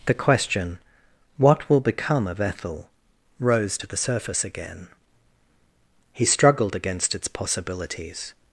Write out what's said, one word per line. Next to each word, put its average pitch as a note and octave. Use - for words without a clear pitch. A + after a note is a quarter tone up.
The B2+
question, F#2
"What C#3
will C#3+
become B2
of F#2
Ethel?" F2+
rose A#2
to -
the G2+
surface -
again. F2+
He A#2+
struggled B2
against F#2
its -
possibilities. F2+